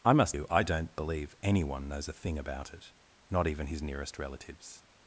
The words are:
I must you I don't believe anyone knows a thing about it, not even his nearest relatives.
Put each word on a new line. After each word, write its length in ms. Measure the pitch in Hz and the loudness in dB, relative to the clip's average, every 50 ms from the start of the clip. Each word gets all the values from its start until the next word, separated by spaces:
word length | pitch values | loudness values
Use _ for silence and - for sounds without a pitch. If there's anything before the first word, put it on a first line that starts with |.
| - | 8
I 100 | 117 139 | 8 8
must 220 | 151 113 - | 8 6 4
you 160 | - 73 73 - | 2 -6 -2 2
I 140 | 82 95 101 | 4 4 4
don't 320 | 85 82 80 80 80 - | 4 2 0 0 -4 -4
believe 400 | - 78 78 82 78 73 71 - - - | -4 -4 -2 -2 -4 -6 -8 -10 -4 0
anyone 440 | 101 101 95 80 69 69 67 69 | 2 4 4 2 0 -2 -6 -6
knows 200 | 71 71 71 73 | -6 -6 -6 -6
a 60 | - - | -8 -10
thing 260 | - - 82 80 73 | -6 -6 -4 -4 -4
about 340 | 69 69 67 67 69 - - | -4 -6 -8 -8 -10 -12 -14
it, 200 | 85 - - _ _ _ _ _ _ _ _ | -18 -18 -20 _ _ _ _ _ _ _ _
not 160 | 95 90 87 | 0 2 2
even 220 | 80 76 73 76 | 2 0 -2 -4
his 160 | 73 82 76 76 | -4 -4 -4 -4
nearest 340 | 73 69 69 69 - - | -6 -6 -6 -8 -8 -8
relatives. 640 | - 76 69 67 65 - - 71 - - - - - _ _ _ _ _ | -8 -8 -8 -8 -10 -14 -16 -16 -16 -18 -20 -20 -20 _ _ _ _ _